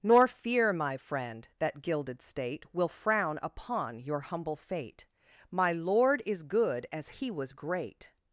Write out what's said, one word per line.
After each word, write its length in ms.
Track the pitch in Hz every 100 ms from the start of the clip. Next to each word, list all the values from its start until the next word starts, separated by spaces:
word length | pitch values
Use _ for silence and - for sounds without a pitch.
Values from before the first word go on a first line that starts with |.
Nor 240 | 208 240 254
fear, 460 | - 233 247 226
my 240 | 175 147
friend, 520 | 135 - 139 120 113 - _
that 220 | 160 151
gilded 400 | 156 151 131 123
state 440 | - - 123 143 -
Will 160 | 175 170
frown 500 | - 214 220 170 151
upon 560 | 156 - - 233 123 117
your 220 | 131 147
humble 340 | 135 170 156
fate: 520 | 151 - 180 120 - - _ _ - -
My 220 | 180 180
Lord 500 | 170 170 208 254 277
is 180 | 196 190
good 440 | 147 208 208 123 -
as 260 | 156 - -
he 120 | 262
was 220 | 170 135
great." 600 | 135 147 180 120 - - _ _